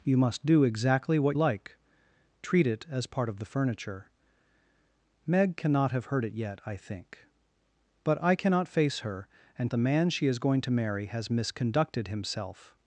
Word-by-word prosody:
You 135 Hz, -2 st, +3 dB
must 130 Hz, +1 st, +2 dB
do 155 Hz, -1 st, +7 dB
exactly 130 Hz, +6 st, +2 dB
what 145 Hz, 0 st, +2 dB
like 150 Hz, -10 st, 0 dB, 0.7 s
treat 180 Hz, -2 st, +3 dB
it 110 Hz, +4 st, -3 dB
as 130 Hz, -4 st, -4 dB
part 125 Hz, -3 st, -3 dB
of 105 Hz, -2 st, -7 dB
the 110 Hz, -, -8 dB
furniture. 110 Hz, -7 st, -4 dB, 1.2 s
Meg 185 Hz, +1 st, +3 dB
cannot 140 Hz, -4 st, +2 dB
have 130 Hz, -3 st, -3 dB
heard 135 Hz, -4 st, -1 dB
it 110 Hz, 0 st, -6 dB
yet, 105 Hz, -3 st, -6 dB
I 105 Hz, -2 st, -8 dB
think. 95 Hz, -2 st, -14 dB, 0.9 s
But 155 Hz, 0 st, +1 dB
I 180 Hz, +2 st, +5 dB
cannot 180 Hz, -3 st, +2 dB
face 155 Hz, -5 st, +1 dB
her 100 Hz, -4 st, -8 dB, 0.3 s
and 125 Hz, -1 st, -1 dB
the 125 Hz, -, -1 dB
man 145 Hz, +8 st, +3 dB
she 155 Hz, -3 st, 0 dB
is 125 Hz, -2 st, +1 dB
going 135 Hz, +1 st, +2 dB
to 125 Hz, -, -5 dB
marry 105 Hz, -4 st, -1 dB
has 115 Hz, 0 st, -6 dB
misconducted 120 Hz, +2 st, -1 dB
himself. 100 Hz, -2 st, -7 dB
130 Hz, 175 wpm, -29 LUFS, 110-150 Hz, 1.2 s, do